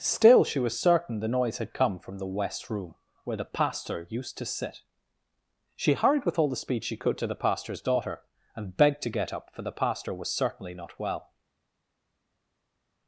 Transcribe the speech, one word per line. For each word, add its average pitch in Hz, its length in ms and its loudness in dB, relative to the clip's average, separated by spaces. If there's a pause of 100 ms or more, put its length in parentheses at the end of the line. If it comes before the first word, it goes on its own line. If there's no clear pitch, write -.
Still 220 400 8
she - 140 -2
was 120 220 0
certain 165 400 2
the 107 80 -2
noise 123 320 0
had 110 160 -6
come 107 240 2
from 98 180 -10
the 95 80 -4
west 95 460 -4
room 98 240 -4 (280)
where 113 140 -4
the 123 80 -4
Pastor 101 640 -4
used - 300 -6
to 120 80 -6
sit. - 340 -8 (960)
She - 180 2
hurried 262 320 4
with 180 140 2
all 151 100 2
the 131 60 -2
speed 117 280 -4
she 110 140 -6
could 117 220 0
to 117 80 -2
the 110 80 -2
Pastor's 101 460 -2
daughter 123 420 -2 (320)
and 101 200 -8
begged 147 280 4
to 120 80 -4
get 107 200 -2
up, - 220 -10
for - 80 -12
the 101 100 -4
Pastor 113 400 -4
was 90 200 -6
certainly 104 420 -4
not 87 260 -14
well. 92 340 -4 (1700)